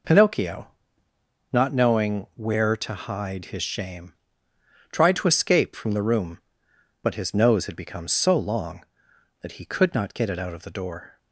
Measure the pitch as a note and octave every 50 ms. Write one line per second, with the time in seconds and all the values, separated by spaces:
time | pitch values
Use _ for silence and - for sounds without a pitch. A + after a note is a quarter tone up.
0 | _ - D#3+ F#3+ G#3+ G#3 - - F#2+ E2+ F2 F2+ - - _ _ _ _ _ _
1 | _ _ _ _ _ _ _ _ _ _ - B2 B2+ C#3 D3 B2+ B2 A#2+ A2+ A2
2 | G#2+ G#2 G#2 G2+ - _ _ - A2 A2 A2 A2 A2 G#2+ A2 - - - G#2 -
3 | - - G#2 G2 G#2 F#2+ G2 F#2+ F2+ - - F#2 - - - - F#2+ F#2 F2+ F2
4 | F2 F2+ _ _ _ _ _ _ _ _ _ _ _ _ _ _ _ _ - -
5 | D#3+ F3 F#3+ - - E3+ D3+ - - - F3+ E3+ G#2+ - - - - A2+ G2+ G#2
6 | G2+ A2 A#2 A2 F2+ E2 F2 - _ _ _ _ _ _ _ _ _ _ _ _
7 | - A2 G2 A2 F#2+ - - G#2 A2 B2 A2+ F#2+ - - E2+ - F2+ - - F2
8 | E2+ E2 - - - F#3 F#3 C#3 E2+ G2 A2 A2 E2 E2 D#2+ F2 - _ _ _
9 | _ _ _ _ _ _ _ _ - E2+ - - F#2+ _ - - F#3+ F3+ - B2
10 | G2+ - - - A#2 G2 F#2 F2 F#2 F2+ E2+ E2+ - - F2+ G2+ F#2 F#2 E2+ E2+
11 | - - _ _ _ _